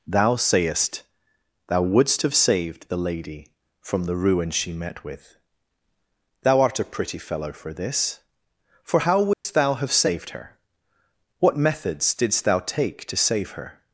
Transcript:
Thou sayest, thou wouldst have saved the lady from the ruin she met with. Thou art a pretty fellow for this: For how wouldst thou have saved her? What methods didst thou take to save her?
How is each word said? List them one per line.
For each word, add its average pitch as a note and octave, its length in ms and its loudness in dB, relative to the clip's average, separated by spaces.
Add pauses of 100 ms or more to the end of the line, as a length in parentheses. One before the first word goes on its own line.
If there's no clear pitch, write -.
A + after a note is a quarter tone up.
Thou G#2 280 4
sayest, - 680 0 (640)
thou F2+ 160 2
wouldst A2 400 2
have C#3+ 120 -2
saved F2 540 0
the F2+ 80 -4
lady E2 500 -6 (320)
from F#2 260 -4
the F2+ 100 -2
ruin F2+ 340 2
she E2+ 240 -4
met E2+ 300 -10
with. - 320 -14 (1080)
Thou C3 160 4
art C3 200 2
a G#2 60 -2
pretty - 340 -6
fellow D#2 320 -6
for - 200 -12
this: F2+ 500 -4 (600)
For - 180 2
how F#3+ 220 2
wouldst G3+ 320 -2
thou C#3+ 200 4
have B2+ 180 -4
saved - 380 0
her? - 280 -14 (840)
What F3+ 180 4
methods C#3+ 560 0
didst - 320 0
thou F#2+ 140 4
take - 480 -4
to F#2 100 -6
save G#2 340 -2
her? - 300 -14 (120)